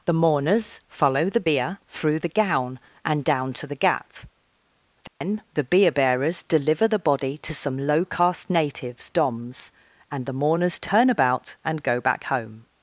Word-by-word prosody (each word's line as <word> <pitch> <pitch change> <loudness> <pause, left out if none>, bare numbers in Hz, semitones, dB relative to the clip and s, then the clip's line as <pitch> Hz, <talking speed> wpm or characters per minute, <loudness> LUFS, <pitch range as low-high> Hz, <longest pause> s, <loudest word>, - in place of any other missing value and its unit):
The 170 - +1
mourners 165 +7 +2
follow 140 +4 +1
the 220 -2 -1
bier 150 +3 0
through 155 0 -1
the 170 -1 -5
gown 130 -12 0 0.3
and 150 -3 -1
down 130 -3 0
to 150 - -4
the 145 - -6
ghat; - - -1 0.8
then 210 +4 -6
the 150 - 0
bier 180 +6 +5
bearers 140 +4 +1
deliver 155 +6 +2
the 215 -5 -1
body 140 -1 0
to 160 - -6
some 140 -3 -1
low 150 +5 +1
caste 175 -1 0
natives 145 -8 -2
Doms 125 -6 +2 0.4
and 135 -3 -6
the 135 - -5
mourners 160 +6 +1
turn 230 +6 +3
about 130 - +1
and 160 -2 -3
go 120 - +1
back - - 0
home. 115 -4 -5
150 Hz, 165 wpm, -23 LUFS, 130-175 Hz, 0.8 s, bier